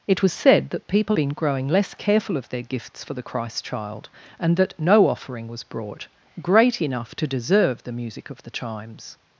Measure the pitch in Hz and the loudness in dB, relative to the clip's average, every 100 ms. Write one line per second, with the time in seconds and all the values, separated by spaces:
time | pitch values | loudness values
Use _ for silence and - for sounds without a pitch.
0 | - 190 190 - 285 180 139 - - 208 | 0 2 2 4 6 6 2 -8 0 0
1 | 214 208 143 147 151 135 135 175 196 - | 2 0 0 0 -2 0 2 2 0 -4
2 | - 214 - 156 - 123 120 123 - - | 2 2 2 -6 -4 -8 -4 -6 -6 -18
3 | - 127 - 123 117 - - 120 107 107 | -10 -8 -6 -6 -4 -8 -6 -6 -6 -10
4 | - - - - 165 170 180 - 160 214 | -14 -20 -20 -4 0 2 2 0 4 6
5 | 165 120 - 120 113 117 - 123 107 - | 6 2 -6 -10 -8 -12 -10 -8 -8 -10
6 | - _ _ - 147 202 247 - 147 127 | -14 _ _ -10 4 6 6 2 -2 -2
7 | 117 - 143 131 117 202 170 117 - 120 | -6 -4 -2 -2 2 4 4 0 -6 -6
8 | 120 - - 123 - - 120 110 110 113 | -6 -8 -14 -14 -12 -8 -8 -8 -10 -14
9 | - - _ | -18 -20 _